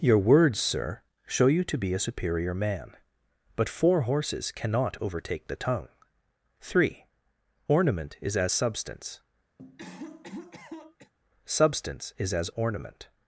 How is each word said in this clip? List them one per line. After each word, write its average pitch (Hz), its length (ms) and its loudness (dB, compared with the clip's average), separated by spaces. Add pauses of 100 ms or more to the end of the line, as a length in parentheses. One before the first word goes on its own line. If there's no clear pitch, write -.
Your 120 140 8
words, 123 420 6
sir, - 440 -4 (240)
show - 180 4
you 160 200 4
to - 120 -4
be 98 160 -2
a 95 60 -2
superior 87 560 -2
man, 95 400 -4 (600)
but 110 140 0
four 175 320 4
horses 135 500 -2
cannot 113 480 -2
overtake 87 480 -6
the - 80 -4
tongue. 101 340 -4 (720)
Three. - 460 0 (640)
Ornament 131 520 2
is 101 160 -4
as 92 160 2
substance; - 720 -6 (2250)
substance - 760 -2
is 95 160 -2
as 87 220 -2
ornament. 107 540 -6 (160)